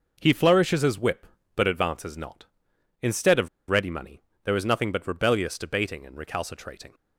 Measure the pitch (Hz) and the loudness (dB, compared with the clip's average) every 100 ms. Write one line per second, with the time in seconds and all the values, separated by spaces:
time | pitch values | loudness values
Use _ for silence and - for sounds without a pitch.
0 | _ _ 151 - 165 185 175 165 139 101 | _ _ 0 4 6 6 4 2 0 2
1 | 113 - - _ _ - 95 87 87 76 | 0 -2 -12 _ _ 0 0 2 0 -2
2 | 87 76 73 - - _ _ _ _ _ | -8 -10 -12 -14 -20 _ _ _ _ _
3 | 123 107 185 160 87 _ - 98 98 80 | -4 2 4 2 0 _ 0 0 0 -8
4 | 65 71 _ _ - 101 101 113 110 95 | -10 -20 _ _ -2 0 0 0 0 -4
5 | - 87 113 113 85 - - 101 104 71 | -6 -2 2 2 0 -6 -6 -2 -4 -6
6 | 67 67 76 87 85 - - 65 - _ | -14 -14 -8 -6 -6 -10 -16 -16 -20 _
7 | _ | _